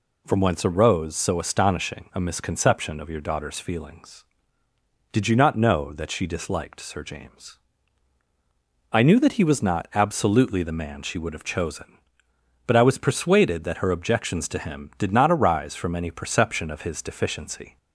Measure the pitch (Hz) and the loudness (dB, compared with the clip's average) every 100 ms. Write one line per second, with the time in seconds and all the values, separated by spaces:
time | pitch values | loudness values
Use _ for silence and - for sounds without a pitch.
0 | _ _ - 101 95 85 98 87 117 87 | _ _ -2 2 2 0 -2 4 4 4
1 | 78 - - 87 - - 98 87 - - | -2 -4 -2 -2 -2 2 2 2 -4 -10
2 | - 95 87 - - 82 135 - - 78 | -10 -6 -4 -4 -8 0 2 2 -2 -8
3 | 76 80 76 76 71 - - 85 76 82 | -10 -8 -6 -6 -6 -10 -8 -8 -10 -18
4 | - - _ _ _ _ _ _ _ _ | -20 -20 _ _ _ _ _ _ _ _
5 | _ 107 98 117 147 107 113 82 71 73 | _ -2 2 4 4 4 2 2 -2 -8
6 | 78 - 87 82 - 90 73 - - - | -8 -6 -6 -6 -4 -6 -6 -14 -14 -12
7 | 73 73 - _ - _ _ _ _ _ | -12 -14 -18 _ -20 _ _ _ _ _
8 | _ _ _ _ _ _ _ _ _ 110 | _ _ _ _ _ _ _ _ _ 4
9 | 127 233 285 - 165 143 98 85 - 104 | 6 6 4 2 2 2 2 -2 -2 0
10 | 104 - 107 110 123 98 82 80 76 71 | 0 2 4 4 4 0 -2 -4 -8 -10
11 | 69 90 80 78 - - 82 - - _ | -10 -8 -8 -8 -8 -4 -4 -6 -18 _
12 | _ _ _ _ _ _ - 117 127 - | _ _ _ _ _ _ 2 6 6 4
13 | - - 170 202 180 85 82 85 95 85 | -2 -2 2 4 4 0 -4 -2 -2 -2
14 | - 113 - 92 - - 82 71 73 _ | 0 -2 0 -6 -4 -8 -8 -12 -14 _
15 | 98 110 147 170 98 78 73 - 90 87 | 2 4 4 4 2 2 -4 -6 -4 -4
16 | 85 - - - 110 - 82 76 87 78 | -6 -8 -2 0 2 -2 -8 -8 -8 -8
17 | - - 95 - 78 - - _ _ | -10 -4 -4 -4 -10 -14 -16 _ _